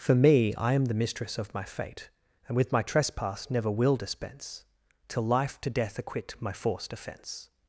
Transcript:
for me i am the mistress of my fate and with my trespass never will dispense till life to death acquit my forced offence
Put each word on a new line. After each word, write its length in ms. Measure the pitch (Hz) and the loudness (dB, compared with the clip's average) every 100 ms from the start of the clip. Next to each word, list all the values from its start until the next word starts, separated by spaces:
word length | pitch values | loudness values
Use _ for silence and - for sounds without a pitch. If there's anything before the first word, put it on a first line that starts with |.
for 140 | - | 4
me 400 | 127 143 143 110 | 6 8 8 4
i 180 | - 117 | 0 0
am 120 | 135 | 2
the 100 | 131 | 2
mistress 420 | 107 110 - 110 - | 2 0 -2 -8 -6
of 160 | 101 | -6
my 100 | 101 | -8
fate 460 | 92 - - - - _ _ _ - | -8 -8 -8 -10 -18 _ _ _ -4
and 80 | |
with 160 | 120 127 | 0 2
my 120 | 123 | 0
trespass 680 | 107 151 143 - 101 98 - | 2 0 0 -4 -6 -6 -4
never 180 | 127 107 | -2 0
will 280 | 104 127 | 2 2
dispense 720 | 135 98 - - - - - _ _ _ _ - | 2 -4 -8 -10 -12 -16 -16 _ _ _ _ -6
till 140 | 127 | -4
life 360 | 113 123 139 - | 2 2 0 -4
to 80 | 139 | -4
death 300 | 123 110 - | -2 -2 -6
acquit 360 | - 120 - - | -6 -8 -8 -8
my 100 | 107 | -8
forced 420 | 92 117 90 - | -2 -4 -4 -8
offence 560 | - - - - - - _ | -12 -12 -14 -16 -16 -18 _